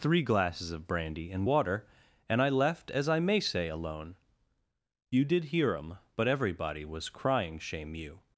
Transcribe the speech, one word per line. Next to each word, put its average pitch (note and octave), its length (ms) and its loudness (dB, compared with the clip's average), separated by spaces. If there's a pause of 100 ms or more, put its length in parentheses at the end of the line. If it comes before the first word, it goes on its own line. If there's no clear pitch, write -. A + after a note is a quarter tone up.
Three E3 220 4
glasses F#2 480 2
of E2 160 -8
brandy E2 420 -2
and F#2+ 160 -2
water, A2+ 420 2 (440)
and A2+ 120 2
I C#3 80 4
left C#3 400 0
as C#3+ 200 -2
I D#3+ 100 2
may F#3+ 220 2
say F2 260 -2
alone! D#2+ 480 -6 (960)
You B2+ 140 4
did E3 220 0
hear C#3 280 2
'em, D#2+ 240 -8 (160)
but A2+ 140 2
everybody E2 560 0
was D#2 240 -8
crying G2 500 0
shame D#2+ 380 -8
you. D#2 240 -10 (160)